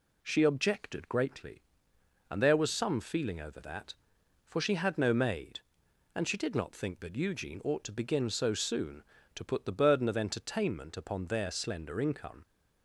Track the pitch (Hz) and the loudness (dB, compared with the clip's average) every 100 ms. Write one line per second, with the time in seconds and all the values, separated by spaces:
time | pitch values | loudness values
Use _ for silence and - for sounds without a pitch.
0 | _ _ - - 151 135 202 202 - - | _ _ -2 4 4 4 0 0 -6 -10
1 | - 120 131 - 69 - _ _ _ _ | -2 0 0 -4 -16 -16 _ _ _ _
2 | _ _ _ 95 131 156 156 - 226 127 | _ _ _ 4 6 6 4 2 0 0
3 | - 165 127 85 76 69 73 85 - - | -2 -2 -2 -4 -8 -10 -10 -10 -10 -20
4 | _ _ _ _ _ 170 156 185 190 160 | _ _ _ _ _ -2 0 2 0 4
5 | 127 117 123 82 - - _ _ _ _ | 4 6 4 0 -6 -16 _ _ _ _
6 | _ - 175 208 311 135 82 - 101 90 | _ -4 -2 -2 -2 -2 -2 -4 -6 -6
7 | 87 104 190 165 71 73 - 151 127 107 | -8 -4 -4 -4 -8 -6 -4 -4 -4 -6
8 | 117 147 120 - 120 104 - 233 80 73 | 0 0 0 0 0 0 -2 -2 -2 -6
9 | - - _ - - 131 - 95 143 139 | -18 -20 _ -14 -4 -4 -4 4 6 6
10 | 117 110 104 - - - 202 82 73 - | 4 0 -2 -4 -4 0 0 -2 -8 -12
11 | - 101 87 113 95 - - 87 76 85 | -6 -6 -2 -2 -2 -4 -4 -6 -4 -2
12 | 147 139 - 60 - _ _ _ | -2 -2 -10 -14 -20 _ _ _